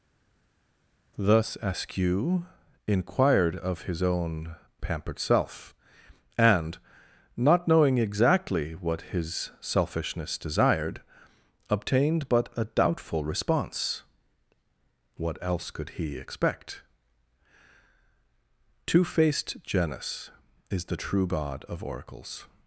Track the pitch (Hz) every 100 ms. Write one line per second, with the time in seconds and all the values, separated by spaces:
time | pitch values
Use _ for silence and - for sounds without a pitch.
0 | _ _ _ _ _ _ _ _ _ _
1 | _ - 101 110 107 - 101 92 - -
2 | 90 92 143 180 175 - _ _ - 98
3 | 87 - 135 120 85 80 92 87 - 85
4 | 90 90 82 80 82 82 _ _ - 80
5 | - 78 - 117 76 - - _ _ -
6 | - - _ - 117 92 80 - _ -
7 | - _ _ - 131 175 175 160 143 127
8 | 110 101 123 185 - 90 76 82 85 82
9 | - 92 80 - - - - 98 87 82
10 | 80 - 76 - 80 82 131 85 80 -
11 | _ - - _ _ _ _ 104 - 131
12 | 147 165 139 120 120 - 110 - 131 170
13 | - 80 76 - - 160 98 - - -
14 | _ _ _ _ _ _ _ _ _ _
15 | _ - 82 80 90 87 - - 76 -
16 | 80 67 67 - 165 - - - _ _
17 | _ _ _ _ _ _ - _ _ _
18 | _ _ _ _ _ _ _ _ - 175
19 | 175 - 160 - - 214 - 95 82 65
20 | - - - - _ _ _ 92 - 85
21 | - 98 92 85 73 67 - 82 - 64
22 | - 58 64 - - _